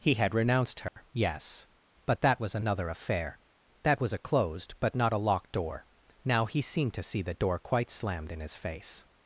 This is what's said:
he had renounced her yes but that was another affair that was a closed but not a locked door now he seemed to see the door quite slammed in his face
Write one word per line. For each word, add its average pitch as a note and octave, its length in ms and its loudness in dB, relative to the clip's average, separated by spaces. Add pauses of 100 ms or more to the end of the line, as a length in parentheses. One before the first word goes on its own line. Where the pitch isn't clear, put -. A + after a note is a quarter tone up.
he C#3+ 140 4
had G#2 180 2
renounced A#2+ 460 2
her - 240 -10 (100)
yes F2+ 540 -2 (400)
but B2 140 2
that C3 180 4
was G#2+ 160 -4
another G2+ 340 0
affair E2 480 -4 (460)
that D3 180 2
was A2+ 120 0
a G2+ 40 -4
closed F#2 640 -2
but - 160 0
not A#2 180 2
a G#2+ 60 0
locked G#2 320 2
door E2 340 -4 (400)
now A#2 220 2
he D3 120 -2
seemed C#3 360 0
to - 80 -4
see - 180 -2
the F#2 140 -4
door F2+ 240 0
quite A#2+ 320 -2
slammed F2 400 -4
in D#2+ 80 -8
his D#2+ 160 -6
face - 480 -8 (220)